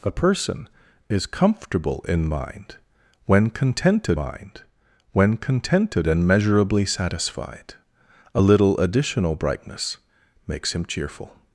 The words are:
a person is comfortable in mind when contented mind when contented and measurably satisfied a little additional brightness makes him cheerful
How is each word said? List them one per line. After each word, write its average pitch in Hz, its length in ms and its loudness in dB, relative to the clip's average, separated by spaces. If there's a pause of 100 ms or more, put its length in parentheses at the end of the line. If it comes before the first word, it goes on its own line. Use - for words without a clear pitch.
a 98 80 -2
person - 560 -2 (420)
is 98 180 0
comfortable 98 800 -2
in 82 200 0
mind - 500 -8 (480)
when 104 240 4
contented 135 720 0
mind - 500 -8 (480)
when 101 240 4
contented 131 720 0
and 85 220 2
measurably 104 560 2
satisfied - 920 -8 (580)
a 98 80 2
little 98 400 6
additional 92 560 0
brightness - 600 -6 (500)
makes - 260 -8
him 85 120 -4
cheerful - 500 -10 (180)